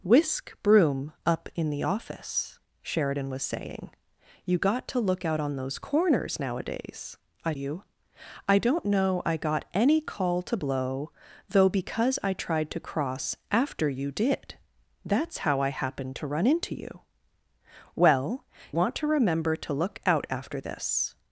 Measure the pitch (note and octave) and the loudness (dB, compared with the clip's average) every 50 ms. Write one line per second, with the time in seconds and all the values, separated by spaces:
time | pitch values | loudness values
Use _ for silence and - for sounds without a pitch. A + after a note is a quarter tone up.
0 | - E3+ A3 D4 E4+ - - - _ - - _ - G3+ G#3+ G#3+ F3 D3 C#3 C3+ | 6 8 6 6 6 4 -4 -6 _ -14 -20 _ 4 6 8 8 8 6 2 -2
1 | C3+ D#3 - _ _ F3 E3 - _ - _ - D#3+ D3+ D3 C#3+ C#3+ D3 F#3+ A3+ | -6 -8 -10 _ _ 0 0 0 _ -8 _ -2 -2 0 0 0 0 0 -2 -2
2 | - - - - - - - - - - - _ _ _ _ _ _ - - E3 | -4 -10 -12 -12 -10 -6 -6 -6 -6 -6 -14 _ _ _ _ _ _ -4 -2 0
3 | D3 C#3 C#3 C#3+ C3+ C3+ C3 C3+ - - - - - - - - - - - _ | 0 0 -2 -2 -4 -4 -4 -6 -4 -6 -6 -6 -6 -8 -8 -10 -12 -14 -16 _
4 | _ _ _ _ _ - - _ _ - F3+ E3+ - F#3+ A3 B3+ - - - B3+ | _ _ _ _ _ -20 -20 _ _ 0 0 2 2 0 0 0 -6 -4 -2 0
5 | A3 F#3+ F#3 F#3 - E3 D#3 D3+ D3 D3 C#3+ C3+ C3 C3+ - - - - - D#4 | 0 0 0 0 0 -2 -2 0 -2 -2 -2 -4 -4 -6 -6 -8 -6 -2 0 0
6 | F4+ F#4 C4 D#3+ B2+ - - - C#3 B2+ A#2+ B2+ - - - - - - - - | 2 2 2 2 0 -4 -4 -4 -4 -4 -4 -4 -4 -6 -6 -6 -8 -10 -12 -14
7 | - - - _ _ _ _ _ _ E3 D#3 C#3 C#3 C#3 D3+ F#3+ - _ _ _ | -16 -16 -16 _ _ _ _ _ _ -4 -4 -2 -4 -6 -6 -6 -10 _ _ _
8 | _ _ _ - - - - - _ - G3 G3 F#3+ A#3 C#4+ F4 - G3+ G3+ G3 | _ _ _ -20 -20 -18 -18 -8 _ 2 2 4 4 4 2 2 2 2 2 2
9 | F#3+ F#3+ F#3 F3+ - - E3 D#3 - D#3 D#3 D3+ - _ - F#3+ A#3 C#4 D#4 D#4+ | 2 2 0 0 0 -2 -2 0 0 -2 -2 -2 -4 _ 0 2 4 4 4 4
10 | D4+ - - - F#3+ F3+ F3 F3+ F3+ - A#3+ F#3+ D#3 C3+ C3+ C3 C3 B2+ C3 C3+ | 2 -4 -4 -2 0 2 2 0 0 -2 -4 -2 0 0 0 0 0 -2 -2 -4
11 | D3 - _ _ - - - - _ _ - G3 F#3+ F#3+ F3+ G3 F3+ - - - | -6 -8 _ _ -20 -20 -20 -20 _ _ 4 6 6 6 4 0 -2 -2 -2 0
12 | A#3 C4 C4 - - G3 F#3+ - - - E3 D#3 D#3 D3+ - - - - - E3 | 0 0 0 0 -2 -4 -4 -4 -2 -2 -2 -2 -2 -2 -6 -8 -8 -4 -2 -2
13 | C#3+ C3 C3 C3 - - - _ _ _ - A3+ C4+ - - - D#3+ D3 C3+ B2+ | -2 -2 -4 -6 -6 -8 -10 _ _ _ 0 0 0 0 -2 -2 0 0 0 -2
14 | C#3 C#3+ C#3 - A3 C#4 B3+ - - - - - _ _ _ _ _ _ _ _ | -4 -4 -2 0 2 2 0 -2 -4 -20 -20 -20 _ _ _ _ _ _ _ _
15 | _ - G3 A#3 E4 - - - - E3 C#3+ C3+ C3+ C3+ C#3 - C#3+ C3 - - | _ 0 0 0 0 -4 -6 -4 -2 0 0 2 0 -2 -2 -2 -6 -6 -4 -6
16 | C3+ C3 C3+ - - C3+ D3 D#3 F#3 B3 D#4 E4+ - - - - - - - - | -8 -8 -6 -6 -6 -4 -2 2 4 4 2 2 0 -4 -8 -8 -8 -10 -12 -14
17 | _ _ _ _ _ _ _ _ _ _ _ _ _ _ - - - - _ - | _ _ _ _ _ _ _ _ _ _ _ _ _ _ -20 -20 -20 -14 _ 4
18 | F3 D#3+ C#3 C3 C3 D#3 A#3 C#4 _ _ _ - - - - E3 F3 A#3 - - | 6 6 6 4 0 -2 -6 -6 _ _ _ -20 -16 -4 0 0 0 0 0 -2
19 | - D4 D#4 D4+ A#3+ F#3+ D#3+ E3 D#3 D#3+ D#3+ - - - D3 C#3 E3 G3+ _ - | 0 0 2 4 4 2 2 2 0 0 -2 -2 -2 -4 -2 -2 -2 -4 _ -2
20 | _ F#3+ E3+ D3 - - C3+ B2+ C3+ - - C3+ - - - - - - - - | _ 0 0 0 0 -4 -6 -6 -6 -8 -10 -8 -8 -8 -10 -6 -6 -4 -4 -4
21 | - - - _ _ _ | -4 -6 -8 _ _ _